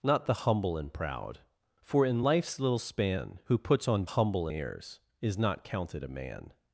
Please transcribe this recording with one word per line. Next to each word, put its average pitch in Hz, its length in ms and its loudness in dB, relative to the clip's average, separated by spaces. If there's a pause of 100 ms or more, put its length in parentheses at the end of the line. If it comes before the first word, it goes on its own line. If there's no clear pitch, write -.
Not 139 220 2
the 123 80 2
humble 98 440 2
and 71 140 -6
proud, 60 480 -6 (400)
for 139 260 2
in 120 180 2
life's 156 380 2
little 127 200 2
span, 92 680 -2
Who 123 120 4
puts - 300 2
on 101 180 2
humble 95 480 0
airs, 65 480 -8 (220)
is 104 160 -2
not 104 260 -2
counted 85 400 -6
a 67 40 -10
man. 65 440 -10 (220)